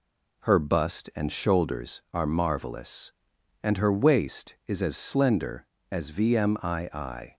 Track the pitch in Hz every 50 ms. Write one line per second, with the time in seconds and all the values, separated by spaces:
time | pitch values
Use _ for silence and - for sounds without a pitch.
0 | _ _ _ _ _ _ _ _ - 123 104 87 76 73 90 82 78 82 - -
1 | - - _ 85 78 76 - - - 107 95 90 85 71 - 58 60 - - -
2 | _ _ - 87 80 76 80 85 85 80 76 69 - 62 57 58 60 - - -
3 | - - _ _ _ _ _ _ _ _ _ _ - 107 104 92 104 104 101 101
4 | 123 156 147 110 73 67 - - - - - _ _ - 104 87 98 80 69 -
5 | - - - 135 139 131 113 85 - 62 58 62 - _ _ _ _ _ 98 90
6 | 76 73 76 92 110 117 120 110 104 104 104 - - 87 85 82 85 - - 76
7 | 71 65 62 60 58 - _